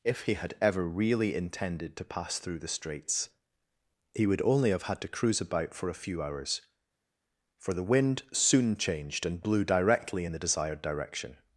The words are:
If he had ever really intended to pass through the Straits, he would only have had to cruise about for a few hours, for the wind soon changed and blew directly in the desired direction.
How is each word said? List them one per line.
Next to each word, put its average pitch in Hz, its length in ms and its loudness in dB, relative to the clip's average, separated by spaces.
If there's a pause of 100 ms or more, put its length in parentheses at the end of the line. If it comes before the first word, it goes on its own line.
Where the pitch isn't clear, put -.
If 117 180 -2
he 113 120 0
had 87 260 -4
ever 95 240 4
really 107 520 2
intended 85 600 -4
to - 100 -8
pass - 340 -6
through 87 200 -6
the 80 80 -8
Straits, - 640 -4 (880)
he 110 100 4
would 98 160 4
only 127 300 4
have 92 120 2
had - 180 -2
to 95 60 -6
cruise - 340 0
about 85 340 -2
for 92 140 -4
a 82 120 -8
few 85 220 -6
hours, 71 380 -4 (960)
for - 160 -4
the 90 100 -2
wind 131 400 2 (100)
soon 120 420 4
changed 76 500 -4
and 85 160 -2
blew 104 220 2
directly 92 640 2
in 85 80 -4
the 80 80 -6
desired 78 420 -2
direction. 73 560 -6 (200)